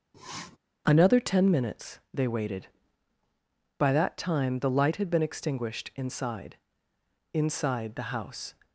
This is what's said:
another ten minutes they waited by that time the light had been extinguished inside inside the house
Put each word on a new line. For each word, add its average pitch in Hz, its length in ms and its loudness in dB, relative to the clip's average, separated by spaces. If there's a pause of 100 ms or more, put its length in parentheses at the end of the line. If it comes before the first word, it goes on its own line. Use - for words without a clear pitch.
(880)
another 175 320 8
ten 190 300 4
minutes 127 480 -2 (160)
they 131 140 0
waited 107 400 -4 (1080)
by 139 160 2
that 151 240 0
time 135 440 0
the 135 100 0
light 139 280 2
had 196 120 -4
been 165 120 2
extinguished 131 760 -6
inside 120 640 -6 (760)
inside 135 640 -2
the 117 180 -6
house - 400 -10 (200)